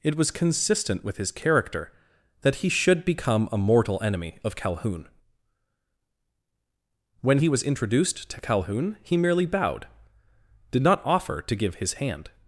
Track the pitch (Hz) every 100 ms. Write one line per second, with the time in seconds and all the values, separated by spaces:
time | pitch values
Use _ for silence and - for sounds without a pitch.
0 | 151 151 156 - 170 160 - 208 - 95
1 | 101 - 98 - 160 151 - 80 76 _
2 | _ _ _ _ 139 135 185 - - 175
3 | 175 165 - 110 110 107 98 117 107 98
4 | 107 92 80 - 110 - 98 85 110 85
5 | - _ _ _ _ _ _ _ _ _
6 | _ _ _ _ _ _ _ _ _ _
7 | _ _ 120 139 165 131 139 139 107 123
8 | 180 - - - - 104 92 104 120 110
9 | - 170 175 175 175 196 110 65 - -
10 | - _ _ _ _ _ _ 127 139 196
11 | 139 180 - 73 - 101 104 - 90 -
12 | 139 76 - _